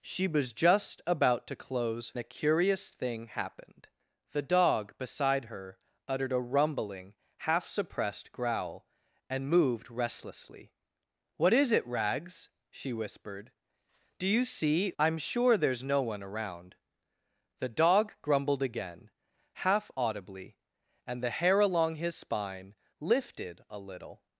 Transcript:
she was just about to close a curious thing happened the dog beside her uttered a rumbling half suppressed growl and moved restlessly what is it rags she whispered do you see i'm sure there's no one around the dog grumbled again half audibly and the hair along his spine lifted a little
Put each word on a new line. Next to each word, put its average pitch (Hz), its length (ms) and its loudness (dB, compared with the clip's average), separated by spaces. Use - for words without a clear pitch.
she - 260 -2
was 147 260 2
just 185 520 4
about 139 420 2
to 143 80 -6
close 120 600 -4
a 120 60 -4
curious 175 680 0
thing 117 360 -6
happened - 640 -8
the 147 100 0
dog 139 560 2
beside 135 480 0
her 95 320 -12
uttered 131 260 -2
a 127 80 2
rumbling 120 760 0
half 170 280 0
suppressed - 680 -4
growl 101 540 -4
and 135 180 -4
moved 143 400 2
restlessly - 840 -6
what 185 180 4
is 262 180 4
it 175 140 2
rags 120 640 -2
she - 220 -6
whispered 107 580 -8
do 185 80 -2
you 226 180 4
see 165 540 2
i'm 160 200 2
sure 240 400 2
there's 131 260 0
no 139 160 2
one 110 220 -2
around 98 540 -8
the 127 100 -2
dog 175 540 4
grumbled 143 400 2
again 98 480 -6
half 202 420 0
audibly 101 640 -4
and 127 160 -4
the 120 80 0
hair 185 300 2
along 170 360 2
his 170 200 -4
spine 98 580 -4
lifted 147 680 -8
a 104 100 -12
little 90 460 -14